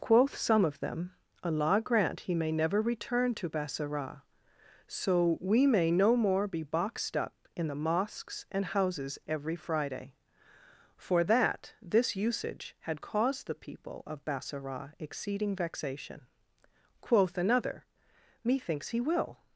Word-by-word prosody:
Quoth 245 +5 +6
some 215 -4 +4
of 145 -3 -3
them, 180 +3 -5 0.3
"Allah 165 +4 +3
grant 225 -6 +2
he 180 - -2
may 160 -1 0
never 160 +6 +2
return 240 +1 0
to 175 -5 -4
Bassorah, 150 -2 -4 0.6
so 175 -3 +2
we 220 +9 +5
may 180 -11 +4
no 200 +7 +6
more 200 -3 +3
be 165 -5 -4
boxed 165 +8 -2
up - - -4
in 170 -2 -1
the 145 - -4
mosques 165 +7 -2
and 195 -1 -2
houses 185 -9 -1
every 155 +2 -2
Friday!"; 140 -6 -4 0.8
for 175 -2 +2
that 225 +6 +2
this 220 +5 +2
usage 225 +4 -3
had 160 -2 -4
caused 255 +6 0
the - - -5
people - - -12
of 150 -2 -9
Bassorah 140 -1 -5
exceeding 200 +6 -3
vexation. 160 -6 -5 0.7
Quoth 195 -7 +4
another, 220 +8 +1 0.6
"Methinks 235 - -1
he 235 - 0
will 320 +7 -1
180 Hz, 135 wpm, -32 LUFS, 155-220 Hz, 0.8 s, Quoth